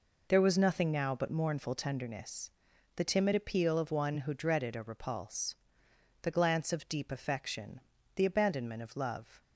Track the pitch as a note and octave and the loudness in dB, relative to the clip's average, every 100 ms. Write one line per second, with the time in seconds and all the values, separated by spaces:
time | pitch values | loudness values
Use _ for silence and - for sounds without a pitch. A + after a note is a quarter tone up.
0 | _ _ _ F#3+ F#3+ F3+ F#3+ - E3 D3+ | _ _ _ 6 8 6 4 4 0 2
1 | C3+ B2+ C3+ D#3+ D#3+ D3 - C3 C#3+ C3+ | 0 -2 -2 0 0 0 -2 -4 -2 -4
2 | B2 G#2 - - - _ _ _ _ - | -6 -8 -10 -10 -12 _ _ _ _ -4
3 | F3 F#3+ G3 G#3 - F#3+ E3 D#3+ D#3 D3+ | 0 2 2 2 0 2 2 2 0 0
4 | D3 D3 C3+ C3+ D#3+ D#3+ A#2+ A2+ A2 A2 | 0 -2 -4 -4 0 0 -2 -6 -8 -8
5 | - A2 - - - - _ _ _ _ | -6 -6 -6 -6 -6 -8 _ _ _ _
6 | _ _ E3 E3+ E3+ E3 - D#3+ - D#3 | _ _ -2 2 2 2 0 -4 -4 -6
7 | - C3+ - C3+ - - G#2 C3 _ _ | -6 -6 -4 -4 -4 -8 -8 -14 _ _
8 | _ - F#3+ G3 G#3 D3 A#2 A2+ A2+ - | _ 0 2 4 2 0 -6 -8 -8 -4
9 | C3 A2+ A2 - _ | -4 -4 -10 -20 _